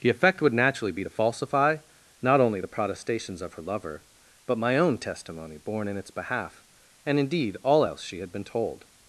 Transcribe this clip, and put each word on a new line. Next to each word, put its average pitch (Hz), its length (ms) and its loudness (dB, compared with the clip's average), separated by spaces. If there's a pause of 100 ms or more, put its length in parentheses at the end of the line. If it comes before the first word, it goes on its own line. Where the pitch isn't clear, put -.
The 120 80 4
effect 180 320 4
would 147 120 4
naturally 123 380 2
be 90 140 -6
to 87 60 -6
falsify, 139 680 2 (460)
not 131 180 6
only 107 200 4
the 92 100 -6
protestations 98 760 -4
of 87 120 -12
her 85 80 -14
lover, 85 420 -8 (420)
but 120 120 0
my 123 200 2
own 156 200 4
testimony 80 600 -10
borne 107 300 -6
in 101 80 -6
its 95 140 -10
behalf, 98 540 -6 (400)
and 147 140 0
indeed 139 460 -2
all 139 200 6
else 80 200 -2
she - 160 -10
had 90 120 -10
been 101 140 -8
told. 98 420 -4 (220)